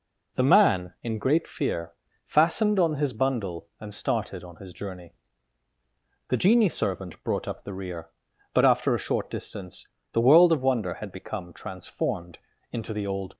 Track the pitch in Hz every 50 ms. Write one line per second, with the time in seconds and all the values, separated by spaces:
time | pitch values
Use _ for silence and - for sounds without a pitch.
0 | _ _ _ _ _ _ _ - 127 139 156 214 202 143 98 90 90 90 _ _
1 | - 120 110 107 - 135 147 165 - - - - 147 117 92 85 82 - _ _
2 | _ _ _ _ _ _ - 151 160 170 - - 214 208 208 190 175 160 156 139
3 | 147 135 117 110 131 135 135 117 101 92 85 85 - _ _ _ 113 107 - -
4 | - - 123 113 104 - - 90 90 87 85 - 98 92 85 - 101 98 92 90
5 | 87 85 _ _ _ _ _ _ _ _ _ _ _ _ _ _ _ _ _ _
6 | _ _ _ _ _ _ 131 113 - 190 233 240 220 175 - - 117 101 92 -
7 | 98 90 - _ _ - 104 95 - 104 98 - _ 101 95 95 95 90 87 85
8 | 80 _ _ _ _ _ _ _ _ _ _ 131 127 135 123 - - 139 123 110
9 | - - 135 110 - - - 104 - - - 107 92 87 - - - _ _ _
10 | _ _ - 120 117 127 147 170 180 170 165 135 127 135 127 117 98 90 85 -
11 | 107 98 - 92 _ - - 98 87 87 85 - - 104 92 92 - - - _
12 | 165 143 110 87 87 87 85 - _ _ _ _ _ _ - 117 110 - 107 104
13 | 101 98 98 98 98 - -